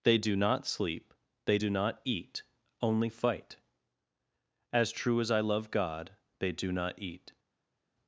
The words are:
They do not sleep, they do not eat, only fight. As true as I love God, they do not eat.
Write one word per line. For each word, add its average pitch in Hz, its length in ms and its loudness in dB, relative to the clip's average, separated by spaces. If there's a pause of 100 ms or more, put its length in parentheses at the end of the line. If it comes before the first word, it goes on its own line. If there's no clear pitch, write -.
They 117 140 6
do 110 180 0
not 101 300 2
sleep, - 480 -4 (320)
they 104 140 4
do 104 120 0
not 101 360 0
eat, - 380 -6 (360)
only 113 300 2
fight. - 480 -4 (1120)
As 117 220 2
true 120 260 0
as 113 100 -2
I 107 120 2
love 107 300 -2
God, 82 440 -4 (240)
they 92 140 -2
do 92 180 -4
not 90 300 -4
eat. 87 320 -12 (760)